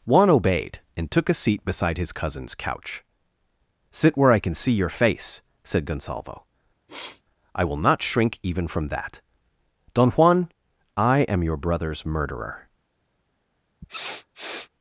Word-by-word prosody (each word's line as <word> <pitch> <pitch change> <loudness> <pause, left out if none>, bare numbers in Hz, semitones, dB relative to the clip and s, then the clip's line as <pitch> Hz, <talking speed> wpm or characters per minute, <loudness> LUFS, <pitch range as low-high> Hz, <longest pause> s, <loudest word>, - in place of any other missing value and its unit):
Juan 190 +1 +7
obeyed, 95 - +2 0.2
and 85 -1 -6
took 165 +2 +1
a 175 - +4
seat 110 -9 +1
beside 90 -3 +1
his 90 -3 -4
cousin's 65 -2 -5
couch. - - -7 0.9
"Sit 155 -1 +3
where 135 -2 +7
I 115 - +6
can 90 -4 -4
see 125 - +4
your 95 -7 +1
face," - - +1 0.2
said - - -1
Gonsalvo; - - -7 1.1
"I - - +1
will 75 0 -3
not - - +3
shrink 115 -1 +1
even 90 -2 -3
from 75 -3 -5
that. - - -8 0.7
Don 125 +1 +5
Juan, 175 +4 +5 0.5
I 125 +7 +4
am 100 -9 0
your 80 -1 -2
brother's 80 0 -4
murderer." 80 -3 -6
95 Hz, 135 wpm, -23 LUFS, 80-130 Hz, 1.1 s, Juan